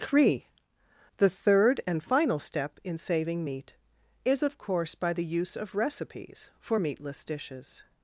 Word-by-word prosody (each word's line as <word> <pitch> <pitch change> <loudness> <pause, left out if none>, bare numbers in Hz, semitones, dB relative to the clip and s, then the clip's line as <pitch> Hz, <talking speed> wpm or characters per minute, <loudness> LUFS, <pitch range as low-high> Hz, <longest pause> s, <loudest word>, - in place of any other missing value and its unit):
Three, 290 +1 +4 0.7
The 195 - +7
third 200 +7 +5
and 170 -4 -1
final 260 - +3
step 145 0 -5
in 175 -3 -5
saving 165 0 -1
meat 135 -3 -7 0.5
is 270 +2 +2
of 285 0 0
course 175 -4 -2
by 175 -1 -1
the 170 0 -2
use 170 +2 -3
of 210 -2 -7
recipes 280 +8 -4
for 225 -1 0
meatless 145 -6 -4
dishes. 140 -4 -9
175 Hz, 150 wpm, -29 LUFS, 160-215 Hz, 0.7 s, The